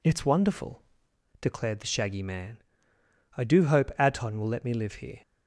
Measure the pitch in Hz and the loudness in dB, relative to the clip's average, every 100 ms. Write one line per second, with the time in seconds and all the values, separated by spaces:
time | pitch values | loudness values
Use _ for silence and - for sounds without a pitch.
0 | 160 156 139 160 202 - - - _ _ | 2 2 2 4 2 0 -10 -12 _ _
1 | _ _ _ _ 127 - 113 107 - - | _ _ _ _ -6 -2 -4 -4 -4 -2
2 | 101 98 95 92 95 113 _ _ _ _ | -2 -4 -6 -8 -10 -16 _ _ _ _
3 | _ _ _ - 117 170 156 147 131 - | _ _ _ -6 4 4 6 4 2 2
4 | 139 - 117 107 110 117 120 117 107 - | 2 2 -6 -4 -4 -4 -4 -4 -4 -8
5 | 123 - _ _ | -14 -16 _ _